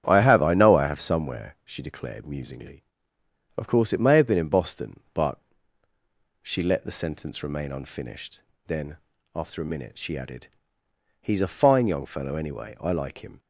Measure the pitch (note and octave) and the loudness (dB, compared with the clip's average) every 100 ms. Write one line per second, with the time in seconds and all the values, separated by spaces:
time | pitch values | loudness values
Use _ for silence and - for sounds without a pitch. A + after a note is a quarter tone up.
0 | - G2 B2 A2 D2+ F2+ G#2+ E2 C#2+ C#2+ | 6 6 8 6 6 6 8 8 4 -4
1 | - E2+ D2 A#1+ G#1 _ _ - C2+ - | -2 -2 -2 -8 -12 _ _ -14 -12 -10
2 | B1 A1 D2 C#2+ B1+ B1+ A1+ C#2+ _ _ | -12 -12 -10 -10 -10 -14 -16 -20 _ _
3 | _ _ _ _ _ - A2 A#2+ A2+ - | _ _ _ _ _ -10 0 2 2 2
4 | A#2+ D3+ B2+ F#2 D#2 F#2 E2 - A1+ - | 4 4 4 0 2 0 0 -8 -12 -12
5 | _ - D2+ - _ _ _ _ _ _ | _ -2 -2 -4 _ _ _ _ _ _
6 | _ _ _ _ - - F2 F2+ - - | _ _ _ _ -8 -4 0 0 -2 -6
7 | D#2+ D2+ D2+ - D2 D2 C#2+ C2+ C2+ - | -6 -6 -10 -10 -8 -6 -6 -10 -10 -10
8 | A#1+ - - - _ _ - D#2+ D2 D#2+ | -10 -12 -16 -18 _ _ -8 -6 -6 -14
9 | _ _ _ E2+ D#2+ - D#2+ D#2 A#1 - | _ _ _ -10 -8 -8 -8 -8 -10 -12
10 | - D2 B1+ B1+ - _ _ _ _ _ | -10 -8 -10 -14 -18 _ _ _ _ _
11 | _ _ - G2+ F#2+ - C#3 C3 A2+ D2+ | _ _ -4 -2 -2 4 4 6 2 -2
12 | C2+ - C#2 D2+ D#2 A#1+ A1 - E2+ E2+ | -6 -8 -6 -6 -6 -8 -12 -8 -4 -4
13 | C#2 - - - | -4 -12 -18 -20